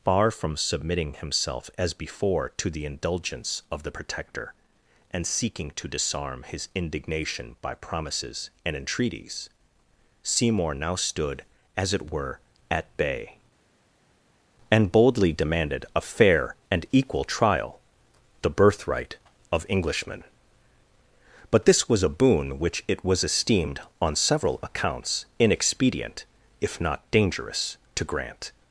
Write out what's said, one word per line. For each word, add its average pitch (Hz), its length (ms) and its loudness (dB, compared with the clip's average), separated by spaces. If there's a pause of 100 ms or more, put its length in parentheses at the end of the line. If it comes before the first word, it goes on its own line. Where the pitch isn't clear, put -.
Far 101 280 4
from 78 260 -6
submitting 80 560 -2
himself - 640 -6
as 90 160 -2
before 80 640 -2
to 92 140 -4
the 78 140 -8
indulgence 73 760 -6 (100)
of 78 120 -8
the 76 80 -6
protector, - 680 -10 (560)
and 87 160 -4
seeking - 480 -4
to - 140 -10
disarm 69 580 -4
his - 260 -10
indignation 78 880 -6
by 64 140 -6
promises 71 720 -8 (160)
and 78 120 -4
entreaties, - 720 -6 (760)
Seymour 101 500 2
now 78 220 -2
stood, 73 480 -4 (340)
as 95 160 0
it 78 200 -4
were, 67 260 -6 (320)
at 82 260 -4
bay, 67 420 -4 (1300)
and 107 200 6
boldly 110 420 6
demanded 78 500 -2 (100)
a 85 60 2
fair 82 560 4 (140)
and 92 200 0
equal 131 360 2
trial, 87 560 0 (580)
the 80 100 0
birthright 71 680 2 (340)
of 85 160 -2
Englishmen. - 560 -2 (1300)
But 113 160 6
this - 220 6
was 107 140 4
a 82 80 4
boon 73 480 2
which 80 300 -2
it 95 160 -2
was 92 200 2
esteemed 78 580 0 (180)
on 78 160 2
several 147 480 0
accounts - 600 -6 (120)
inexpedient, 107 840 2 (380)
if - 180 -4
not 78 300 -2
dangerous, 90 680 2 (200)
to - 80 -2
grant. - 480 -6 (180)